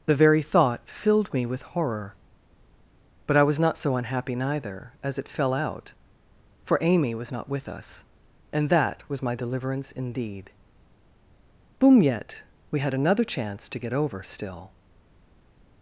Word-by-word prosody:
The 155 - +4
very 155 +1 +7
thought 150 -5 +2
filled 215 -1 +1
me 125 -3 0
with 125 +2 -5
horror. 110 - -4 1.1
But 145 - +4
I 145 - +8
was 145 +1 +2
not 165 0 +2
so 140 -3 -1
unhappy 125 +1 -3
neither, 125 -2 -5
as 140 -1 -4
it - - -7
fell 135 -3 -1
out, 150 +3 -4 0.7
for - - +3
Amy 165 -8 +3
was 120 +1 -9
not 120 -4 -7
with 140 0 -5
us, - - -11 0.5
and 150 -1 0
that 165 -5 +2
was 140 -2 -5
my 120 -2 -2
deliverance 130 +2 -5
indeed; 120 -6 -8 1.3
boom 265 -3 +9
yet 130 - -1 0.3
we 150 - 0
had 140 -1 -1
another 175 - +3
chance 115 - -5
to - - -7
get 120 0 -6
over 135 -9 -2
still. 95 -2 -9
135 Hz, 150 wpm, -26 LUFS, 120-150 Hz, 1.3 s, boom